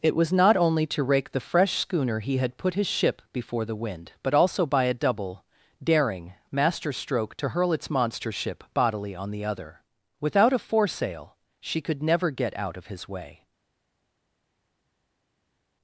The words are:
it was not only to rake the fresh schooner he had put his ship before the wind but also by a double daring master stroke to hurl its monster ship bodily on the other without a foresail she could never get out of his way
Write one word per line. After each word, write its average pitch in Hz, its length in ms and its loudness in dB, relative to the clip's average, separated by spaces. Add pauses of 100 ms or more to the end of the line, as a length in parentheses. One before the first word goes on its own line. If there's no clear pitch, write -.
it 160 140 2
was 160 180 2
not 190 240 6
only 160 300 4
to - 160 -2
rake 135 280 2
the 135 80 -2
fresh 180 380 2
schooner 127 420 0
he 127 180 -2
had 127 200 -2
put 185 160 -2
his 196 140 0
ship - 340 0 (100)
before 117 340 -2
the 110 100 -4
wind 101 380 -6 (100)
but 135 100 0
also 170 320 4
by 135 200 2
a 127 100 0
double 104 500 -2 (380)
daring 110 500 0 (180)
master 143 420 0
stroke 113 420 -2
to 139 140 -4
hurl 175 240 0
its - 160 -6
monster 120 420 -2
ship - 320 -8 (100)
bodily 104 400 0
on 95 180 -6
the 104 120 -6
other 95 380 -8 (400)
without 202 320 4
a 254 60 0
foresail 104 760 -2 (260)
she - 200 -4
could 143 220 -4
never 165 280 2
get 123 260 -2
out 95 200 -4
of 90 100 -12
his 95 220 -10
way 82 380 -12 (2500)